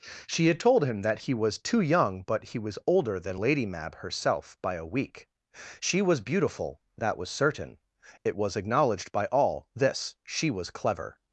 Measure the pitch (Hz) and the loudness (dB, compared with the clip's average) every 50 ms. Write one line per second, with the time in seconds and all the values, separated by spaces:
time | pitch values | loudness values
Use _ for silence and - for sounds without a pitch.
0 | - - - - - - - - 165 160 170 165 - 240 262 233 156 127 113 101 | -16 -16 -18 -16 -10 -4 0 4 4 4 4 4 4 4 6 6 4 2 0 0
1 | 95 110 107 - - - 131 110 110 110 - - _ - - 233 185 139 160 180 | 0 0 0 0 -2 -2 0 2 2 0 0 -2 _ 2 2 2 4 4 4 4
2 | 143 104 95 92 98 - 110 107 - - - 120 104 107 101 - _ - 175 190 | 4 2 0 -6 -2 -2 -2 -2 -2 -6 -8 -6 -6 -6 -8 -2 _ 4 4 4
3 | 151 113 98 92 85 98 92 95 104 131 151 143 117 98 87 82 78 80 - - | 2 2 -4 -4 -4 -6 -4 0 0 0 2 0 -2 -4 -6 -6 -8 -10 -10 -10
4 | - 92 - - - 139 104 71 - - - _ - 95 92 82 80 82 92 135 | -10 -10 -8 -2 0 0 0 0 -4 -12 -16 _ -4 -4 -4 -4 -8 -4 -4 -4
5 | 113 - - - - _ _ _ _ _ _ - - - - - - - - 185 | -4 -4 -10 -20 -20 _ _ _ _ _ _ -20 -18 -18 -14 -6 -4 0 0 2
6 | 208 180 170 131 98 - 151 196 156 113 - - 87 76 71 _ _ _ _ - | 4 4 2 2 0 -2 0 0 0 0 -2 -4 -6 -8 -8 _ _ _ _ -2
7 | 113 107 - - 90 - - - 139 151 135 - 80 64 - _ _ _ _ _ | -2 -2 -2 -2 -6 -8 0 2 2 2 2 -2 -10 -10 -12 _ _ _ _ _
8 | _ - - - _ 110 87 95 104 101 90 110 92 104 117 139 156 123 104 92 | _ -20 -20 -4 _ -2 0 0 -2 -2 -2 -4 -2 0 2 4 4 4 2 -2
9 | - - - 104 104 - - 139 135 101 78 71 - _ _ 110 139 131 - - | -4 -4 -2 -2 0 2 2 2 2 2 0 -4 -10 _ _ 2 2 2 2 -2
10 | - - - _ _ - - - - 156 113 92 87 - _ - - 117 101 95 | -8 -10 -12 _ _ -8 -4 -2 -2 -2 -2 -2 -6 -8 _ -2 -2 -2 -2 -2
11 | 98 - - _ _ _ | -6 -12 -12 _ _ _